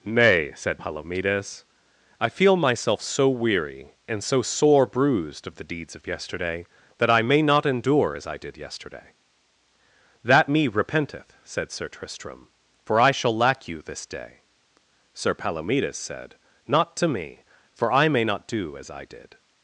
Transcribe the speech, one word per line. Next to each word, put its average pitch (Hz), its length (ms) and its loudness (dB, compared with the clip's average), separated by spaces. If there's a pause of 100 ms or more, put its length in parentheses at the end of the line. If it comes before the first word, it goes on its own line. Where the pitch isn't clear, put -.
Nay, 104 520 4
said - 260 -6
Palomides, 90 840 -4 (560)
I 117 80 2
feel 190 280 4
myself 120 440 0
so - 280 2
weary, 90 680 -2 (120)
and 107 160 -6
so 131 200 0
sore 143 440 4
bruised 110 600 -2
of 85 100 -14
the 80 80 -12
deeds 82 300 -10
of 95 120 -14
yesterday, 87 580 -6 (340)
that 113 120 4
I 113 120 6
may 139 200 4
not 147 240 2
endure 123 500 0
as 73 120 -10
I 76 100 -8
did 71 200 -14
yesterday. - 560 -16 (1080)
That 131 260 6
me 147 220 2
repenteth, 104 760 -4
said - 280 -8
Sir 78 180 -10
Tristram, - 600 -14 (360)
for 110 160 4
I 135 100 6
shall 120 260 0
lack 123 300 2
you 78 140 -10
this - 260 -12
day. 62 340 -14 (720)
Sir 95 220 -2
Palomides 87 600 -4
said: 64 400 -14 (300)
not 151 300 0
to 170 120 0
me, 85 340 -6 (300)
for 113 180 -2
I 147 180 4
may 123 160 2
not 104 240 -2
do 85 280 -4
as 69 140 -16
I 71 140 -12
did. - 320 -20 (260)